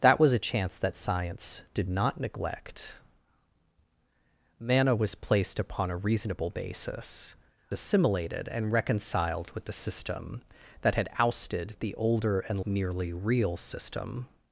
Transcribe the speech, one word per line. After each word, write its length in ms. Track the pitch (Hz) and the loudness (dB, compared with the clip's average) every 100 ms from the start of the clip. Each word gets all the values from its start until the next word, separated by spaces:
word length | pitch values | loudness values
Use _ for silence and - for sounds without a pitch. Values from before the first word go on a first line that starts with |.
That 180 | 127 135 | 4 6
was 140 | 151 | 4
a 60 | 120 | 4
chance 380 | - 113 92 - | 0 -2 -2 -2
that 160 | 95 | 0
science 680 | - - 90 87 90 - - - | 2 2 0 -4 2 2 2 -2
did 140 | - 92 | -4 -2
not 320 | 90 117 - | 0 -2 -2
neglect. 760 | 110 104 85 - - - - - _ _ _ _ _ _ _ _ _ _ _ _ _ _ _ _ | -8 -6 -8 -8 -10 -10 -10 -16 _ _ _ _ _ _ _ _ _ _ _ _ _ _ _ _
Manna 360 | 117 131 135 | 0 4 4
was 200 | 110 107 | 4 2
placed 440 | - - 104 92 - | -2 0 2 2 -2
upon 320 | - - 92 | -4 -4 -2
a 60 | 87 | -2
reasonable 520 | 101 110 107 90 85 | 0 0 -2 -4 -4
basis, 880 | - 95 92 - - - - - - _ _ _ | -6 -6 -2 -2 -2 -4 -4 -4 -12 _ _ _
assimilated 760 | 101 - 196 143 95 85 - - | 4 4 6 4 2 -2 -6 -6
and 220 | 117 107 | -4 0
reconciled 800 | 113 - 107 - 95 85 82 87 | 0 0 2 4 4 0 -4 -8
with 140 | - - | -12 -2
the 60 | |
system 720 | - - - - - 85 117 - - - - | 0 2 0 -2 -8 -8 -12 -14 -20 -20 -2
that 140 | 113 107 | 0 0
had 120 | 95 - | -4 0
ousted 580 | 120 - - 92 90 - | 2 2 -2 -4 -6 -6
the 140 | 101 - | -8 -2
older 440 | 110 117 110 98 | 0 2 0 -2
and 200 | - 101 | -2 -4
nearly 480 | 98 98 92 90 87 | -2 -2 -2 -2 -4
real 420 | 85 101 123 95 87 | -4 0 0 0 2
system. 720 | - - - - - 117 127 _ _ | 0 0 -4 -4 -8 -10 -10 _ _